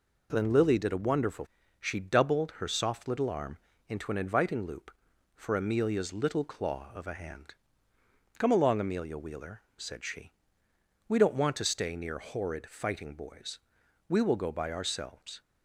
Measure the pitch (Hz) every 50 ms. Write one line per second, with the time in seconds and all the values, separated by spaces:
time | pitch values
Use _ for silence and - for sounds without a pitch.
0 | _ _ _ _ _ _ - 113 107 110 113 135 165 165 127 104 98 101 92 92
1 | 101 120 139 147 123 107 - - - - _ _ _ _ _ _ - - - 101
2 | 95 95 - 123 127 143 151 151 156 156 - - 92 87 - - - 113 117 -
3 | - 127 123 135 139 123 85 76 73 69 78 - _ _ _ _ _ - 110 101
4 | - - 104 98 95 95 98 120 170 185 156 120 95 85 71 - _ - - _
5 | _ _ _ _ _ _ _ _ - - 107 98 95 104 113 117 113 110 107 98
6 | 92 85 92 104 131 151 - 151 147 - - - 104 80 69 67 69 - - 95
7 | 87 87 90 87 87 78 69 69 76 - - _ _ _ _ _ _ _ _ _
8 | _ _ _ _ _ _ _ - 226 240 240 190 147 131 113 107 98 98 92 90
9 | 82 80 78 73 76 80 73 69 69 82 107 113 _ _ _ - - - - -
10 | - - - - - - _ _ _ _ _ _ _ _ _ _ _ _ _ _
11 | _ _ 214 226 208 170 127 131 143 147 143 - 104 - - - 98 82 85 85
12 | 85 82 78 76 - - - 117 101 87 80 78 - - - - - 107 104 -
13 | 90 73 73 78 76 - - - - - - - _ _ _ _ _ _ _ _
14 | _ _ 165 214 233 196 123 98 95 82 73 85 80 80 82 92 92 - - -
15 | 73 64 - - _ - - - _ _ _ _